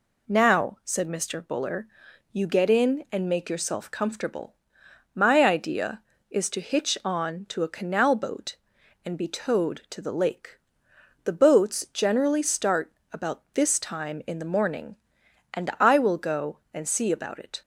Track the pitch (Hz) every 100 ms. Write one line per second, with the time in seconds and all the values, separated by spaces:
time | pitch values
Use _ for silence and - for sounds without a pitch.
0 | _ _ - 208 233 180 - - - -
1 | 165 165 - 165 170 127 131 175 220 _
2 | - - _ 196 185 185 185 226 247 277
3 | - 196 180 175 170 165 - 143 - -
4 | 214 220 - - - _ _ _ - -
5 | _ - 208 294 254 170 160 - 95 220
6 | _ _ _ 202 185 196 175 285 - -
7 | 190 175 165 165 196 - 165 - 180 190
8 | 262 233 - - - - _ _ _ _
9 | 180 165 165 - - 220 165 - _ -
10 | 185 139 180 - - - _ _ _ _
11 | _ _ - 170 294 254 202 - - -
12 | 202 233 285 302 294 - 202 170 - _
13 | _ 160 170 - _ - 294 - - 165
14 | 151 151 - 165 160 190 202 151 - 214
15 | _ _ _ _ _ - 180 - 220 285
16 | 233 170 170 151 147 - _ 160 156 -
17 | 226 - - - - -